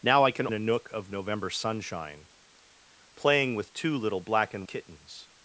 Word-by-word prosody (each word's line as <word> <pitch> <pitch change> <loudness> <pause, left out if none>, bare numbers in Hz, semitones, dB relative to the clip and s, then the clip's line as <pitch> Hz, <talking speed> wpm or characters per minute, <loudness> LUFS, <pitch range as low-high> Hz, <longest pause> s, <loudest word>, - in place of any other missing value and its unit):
Now 135 +3 +8
I 135 - +7
can - - -2
a 110 - -1
nook 115 +2 0
of 105 -3 -7
November 100 -1 -4
sunshine, 85 -9 -5 0.9
playing 140 -4 +4
with 105 - -6
two 155 -3 -1
little 110 -6 -2
black 110 +2 +1
and 95 -2 -8
kittens. - - -13
110 Hz, 165 wpm, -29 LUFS, 100-120 Hz, 0.9 s, Now